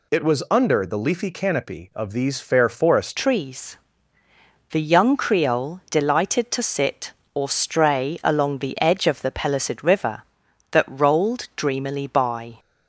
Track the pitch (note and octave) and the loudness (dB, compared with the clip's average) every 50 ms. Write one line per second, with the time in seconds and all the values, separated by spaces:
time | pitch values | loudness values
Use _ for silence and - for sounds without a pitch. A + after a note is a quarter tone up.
0 | _ _ D3 D#3+ - D#3+ D#3 B2 - - G3 B3 C4 F#3+ C3 G#2+ F#2+ E2+ G#2 G#2 | _ _ -2 0 2 0 0 0 0 0 2 2 2 2 2 0 0 -2 -4 -2
1 | G#2+ C#3 E3 E3+ - F#3 F3 - - G3 E3+ B2+ - - F#2 D#2 F2 _ _ - | -2 -2 -2 -2 -4 -8 -6 -4 -2 -2 -2 -2 -4 -6 -12 -12 -14 _ _ -8
2 | A2+ G2+ G2+ B2 B2+ C#3 C3+ - - - C3 B2+ A#2+ A2+ - - D#3+ E3+ D3 G#2+ | -8 -6 -4 -2 -2 -2 -4 -6 -4 2 4 4 4 4 2 2 2 4 4 4
3 | F#2 - - - - C4+ C4 G3+ C#3+ C3+ C3 - - - - _ _ _ _ _ | 2 -2 -8 -2 0 0 0 0 -2 -6 -12 -16 -16 -18 -20 _ _ _ _ _
4 | _ _ _ _ _ _ _ _ _ _ _ _ _ _ - D#3+ D#3 D3+ E3+ E3+ | _ _ _ _ _ _ _ _ _ _ _ _ _ _ -4 -4 0 4 4 6
5 | G#3 B3 C#4+ B3+ - - A3+ F3+ D3+ B2+ A#2+ B2 B2+ D3 F3 F#3 _ _ - D#3 | 6 6 2 0 0 0 2 2 2 2 0 0 -2 -6 -8 -12 _ _ 0 0
6 | C#3+ D3 C#3+ D#3 F#3 - - B3 A#3 _ - - A#3 - - - C#3 - - _ | 2 4 2 2 2 2 0 -2 -2 _ -4 -6 -4 -4 -2 -2 -2 -2 -2 _
7 | - - - _ _ _ _ C#3+ C#3 C#3 - - - - - E3 D#3 D3+ C#3+ C3 | -16 -16 -16 _ _ _ _ -4 -4 -2 -4 -4 -4 -2 2 2 2 4 2 0
8 | C3 C#3+ E3 - - - D3+ D3 C#3+ C#3+ C#3+ C3 - C3 - - - D#3+ F#3 F#3+ | -2 -4 -6 -2 0 0 2 2 0 0 -2 -4 -6 -8 -2 0 2 2 2 2
9 | - E3+ C#3 - - C3 _ - - C#3+ C#3 C3+ - - A#2+ - - D#3+ G3 G3+ | 0 -2 -2 0 -4 -6 _ -4 -4 -2 -2 -2 -2 -6 -8 -2 2 2 2 2
10 | - A#2 G#2+ A2+ _ _ _ _ _ _ _ _ _ _ - D#3+ - - C3+ C3+ | 0 -6 -6 -6 _ _ _ _ _ _ _ _ _ _ 0 0 0 0 -2 2
11 | D3 C#3+ D3+ E3 F#3+ A3 B3 B3 - - _ - - C#3+ C3+ C3+ C3+ C#3 C#3+ C#3+ | 2 4 4 2 0 0 -2 -6 -10 -14 _ -4 -4 -2 -2 -2 -6 -6 -6 -6
12 | C#3+ C3+ - C#3+ B2+ A#2+ A#2 A#2 A#2 A#2 A#2 G#2+ _ _ _ _ _ | -8 0 0 0 0 0 -2 -6 -10 -14 -18 -20 _ _ _ _ _